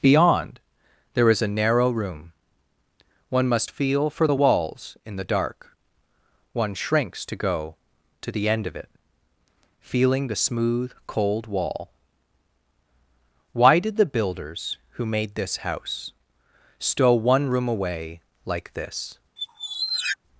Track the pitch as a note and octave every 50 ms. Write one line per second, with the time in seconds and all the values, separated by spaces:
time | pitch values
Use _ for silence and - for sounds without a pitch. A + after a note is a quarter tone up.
0 | - C3+ C#3 D3+ E3+ F3 C3+ E2+ D2+ G#2+ A#2 - _ _ _ _ _ _ _ _
1 | _ _ _ A#2+ A#2+ A2+ A2 - A2 G#2 G2+ G#2+ G#2+ A2 A#2 B2 B2 B2+ A#2+ A2+
2 | G#2 F#2+ E2 D#2 D#2+ E2 _ _ _ _ _ _ _ _ _ _ _ _ _ _
3 | _ _ _ _ _ _ B2+ B2+ B2+ B2+ A#2+ A2+ - - _ - C#3+ C3+ C3+ C#3+
4 | D3 D3+ - - E3 D3 C#3+ C3+ C#3+ C3+ A2 F2+ E2 - - - - - - _
5 | _ A2 G#2 F#2 F#2+ - G#2+ G2 F2 C#2 - _ - - _ _ _ _ _ _
6 | _ _ _ _ _ _ _ _ _ _ _ A#2+ A2 G#2 G2 - - - D#3 D#3
7 | B2+ F2 - - - - A2 G2+ - G2 F2+ D#2+ D#2 D#2+ D#2+ _ _ _ _ _
8 | _ _ _ _ - A#2+ G2 A2 G2+ G#2+ A2 A2 G2+ F#2 D2+ D#2 - _ _ _
9 | _ _ _ _ _ _ _ _ _ _ _ _ _ _ _ _ _ - - B2+
10 | C3 B2+ C3 C3+ C#3 B2 G#2+ - - - A#2+ A#2 A#2 A#2 A#2+ A#2+ B2 B2 - _
11 | _ - - A#2 G#2 G2+ G#2 A2+ A2 A2 G2 F#2+ F2 D#2+ - - - _ _ _
12 | _ _ _ _ _ _ _ _ _ _ _ _ _ _ _ _ _ _ _ _
13 | _ _ _ _ _ _ _ _ _ _ _ A#2+ A#2+ B2+ D3+ F3+ F3+ A3 G#3 G#3+
14 | G3+ D3+ - A#2 G#2+ F#2+ F2+ F2+ D#2 D2+ E2 - - - - _ _ _ _ -
15 | A#2+ A2+ A2 G#2+ A2 G#2 G#2 G#2+ G2 - - - - F#2 D#2+ - - - - -
16 | - - _ _ _ _ _ _ _ _ _ _ _ _ _ _ - - - -
17 | C3+ B2 A#2+ A#2 A2 A#2+ B2+ C#3 C#3+ C3+ B2 B2 B2 B2 A#2 G2+ F#2+ F2+ F2 E2
18 | E2 D#2+ E2 E2 _ _ _ _ _ F2+ F2 F2 - - _ F2 D#2 - - -
19 | - - - _ _ _ _ - - _ _ - G#5 - - - - - - -
20 | - - - _ _ _ _